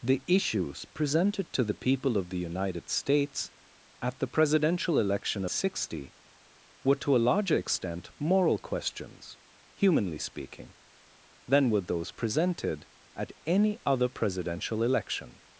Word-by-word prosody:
The 130 +2 +2
issues 110 - +1
presented 165 +6 0
to 125 - +2
the 105 -2 -2
people 130 -2 +1
of 90 -3 -2
the 90 -1 -4
United 90 0 -4
States 140 0 +1 0.5
at 125 +1 -3
the 130 - -1
Presidential 155 +4 +2
election 100 -1 0
sixty 70 -5 -2 0.7
were 140 +1 +4
to 140 -2 +2
a 120 - +5
larger 190 - +3
extent 85 -1 -2
moral 185 +5 +3
questions, - - -6 0.4
humanly 110 - +2
speaking, - - -9 0.7
than 135 -1 +5
were 105 -2 +2
those 85 -1 -4
presented 160 +11 -1 0.3
at - - -7
any 210 +6 +3
other 125 -3 +3
Presidential 95 0 -3
election. 115 - -1
130 Hz, 125 wpm, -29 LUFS, 100-155 Hz, 0.7 s, a